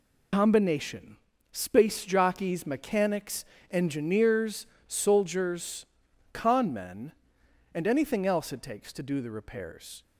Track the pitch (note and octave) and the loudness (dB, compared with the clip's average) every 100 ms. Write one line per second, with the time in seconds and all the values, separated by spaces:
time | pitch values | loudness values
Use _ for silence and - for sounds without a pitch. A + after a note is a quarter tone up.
0 | _ _ _ G3 G#3+ G#3+ F#3+ D3 - G#2 | _ _ _ 2 6 6 4 0 -4 -12
1 | - G#2+ _ _ _ - - - G#3+ - | -16 -20 _ _ _ -10 4 6 4 0
2 | F#3 F#3+ F#3 F3+ F#3+ F3+ - C3+ - G#3+ | 0 4 4 2 -4 -4 -4 -8 -2 0
3 | G#3 G#3 G3+ - - - _ F3+ F3+ D3 | 0 -2 -6 -12 -12 -20 _ 0 0 -2
4 | D3+ G3 A3+ A3 A3 G3+ - _ _ - | 0 4 4 2 -2 -8 -14 _ _ -2
5 | - G3+ F3+ F3+ F3+ F3 - - - _ | 4 4 4 -2 -2 -4 -8 -12 -16 _
6 | _ _ _ - A3+ B3+ A3 A2+ F2+ F#2 | _ _ _ -2 2 2 2 -4 -10 -12
7 | D3+ _ _ _ _ _ _ F3 E3+ C4+ | -14 _ _ _ _ _ _ -4 0 2
8 | D4+ G#3+ F#3+ F3 - C3+ - G#2 - - | 2 0 0 0 -2 -12 -10 -14 -12 -12
9 | C3 C#3 A#2+ G#2+ - A2 E2+ - - - | -4 -4 -4 -10 -10 -10 -10 -12 -18 -20
10 | _ | _